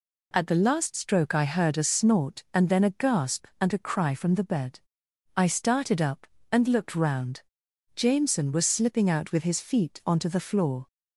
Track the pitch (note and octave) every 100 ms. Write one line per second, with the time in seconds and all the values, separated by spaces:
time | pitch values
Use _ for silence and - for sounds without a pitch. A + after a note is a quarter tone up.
0 | _ _ _ F3+ E3+ E3+ G#3+ D#4 - -
1 | - F#3+ D3+ D#3 C#3+ E3 E3 D3+ D#3 -
2 | A3 G#3+ C#3 - _ F#3 F3 F#3 G3+ -
3 | C4+ A3 B2+ - - _ F3+ G3+ - -
4 | D#3 C3+ F3 F#3 F#3+ D#3 B2+ - _ _
5 | _ _ _ - F3+ - - C4 C4+ F3
6 | D3+ C#3 - _ - A#3+ B3 A#3+ - E3
7 | D#3+ C3 B2+ C#3 _ _ _ _ _ -
8 | A#3+ C#4 D4 - C#3+ D3+ E3+ - A#3 A#3
9 | G3 D#3 D#3 E3 E3+ E3 - B3+ D#3+ -
10 | - E3 F3 F3+ - G#3 D#3+ C3 C3 _
11 | _